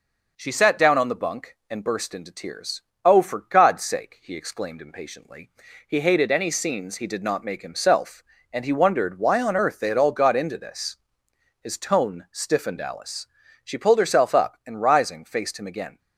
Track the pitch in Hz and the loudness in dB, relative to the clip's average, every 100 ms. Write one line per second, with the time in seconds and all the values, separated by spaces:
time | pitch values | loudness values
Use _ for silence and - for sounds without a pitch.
0 | _ _ _ _ 135 - 214 - 156 143 | _ _ _ _ -10 2 2 6 4 6
1 | 123 120 87 110 - _ _ 107 107 110 | 0 -2 -4 -6 -14 _ _ -6 -4 -4
2 | - 95 85 - 92 - - - _ _ | -6 -12 -14 -12 -12 -10 -12 -12 _ _
3 | 175 196 - 107 _ 185 156 90 - - | 6 6 4 -8 _ 6 6 4 -6 -6
4 | - _ - 85 - - 92 82 76 85 | -8 _ -12 -12 -10 -10 -10 -10 -16 -16
5 | 78 - _ 73 - _ - - _ 147 | -16 -16 _ -20 -20 _ -20 -20 _ 0
6 | 165 180 127 147 185 - 170 113 92 - | 2 2 2 0 0 -4 -4 -6 -8 -10
7 | 110 104 104 98 107 95 87 82 190 120 | -8 -4 -4 -4 -6 -10 -10 -2 2 2
8 | - - _ _ _ 123 127 139 185 160 | 0 -18 _ _ _ -8 -4 2 2 2
9 | 92 92 113 214 240 185 110 - 107 113 | -4 -2 0 0 -2 -2 -2 -4 -4 2
10 | 147 143 135 120 160 113 - - - - | 0 2 2 2 -4 -8 -14 -10 -12 -12
11 | _ _ _ _ _ _ 120 - - 196 | _ _ _ _ _ _ -14 -12 0 2
12 | 117 87 - - - 151 113 82 69 52 | 2 -4 -16 -12 -2 -2 -2 -8 -10 -10
13 | - - - _ _ _ - 131 202 226 | -12 -14 -14 _ _ _ -12 -2 2 4
14 | 180 - 123 139 85 _ - 110 117 147 | 4 2 4 2 2 _ -14 -2 2 4
15 | 120 82 80 117 101 - 98 95 82 69 | 2 -8 -8 -6 -6 -10 -12 -10 -12 _
16 | _ | _